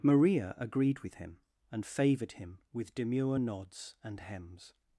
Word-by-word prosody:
Maria 145 - +6
agreed 135 +3 +1
with 95 - -11
him 85 +3 -15 0.3
and 110 -3 -5
favoured 140 -4 +2
him 95 -2 -14 0.2
with 115 -1 -7
demure 130 +2 0
nods 100 -6 -5
and 105 -2 -11
hems. 90 -3 -14
115 Hz, 145 wpm, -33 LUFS, 95-135 Hz, 0.3 s, Maria